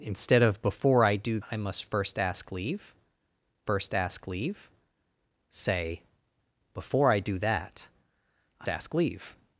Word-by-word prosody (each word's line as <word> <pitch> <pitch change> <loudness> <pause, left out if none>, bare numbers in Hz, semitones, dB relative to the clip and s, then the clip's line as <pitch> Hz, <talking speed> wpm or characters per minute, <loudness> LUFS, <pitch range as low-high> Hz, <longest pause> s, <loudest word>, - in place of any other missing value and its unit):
Instead 110 +4 +3
of 110 -3 +4
"Before 115 +4 +4
I 105 -1 +4
do 110 +2 -3
I 110 - -5
must 105 0 -3
first 100 -2 -1
ask 95 +2 0
leave 115 - -6 0.7
first 100 -2 -2
ask 90 -2 -1
leave," 110 - -6 0.8
say 85 -1 +1 0.7
"Before - - +3
I 100 - +2
do 100 -1 -4
that - - -3 0.7
I - - -9
ask - - -1
leave." - - -2
100 Hz, 130 wpm, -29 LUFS, 95-110 Hz, 0.8 s, of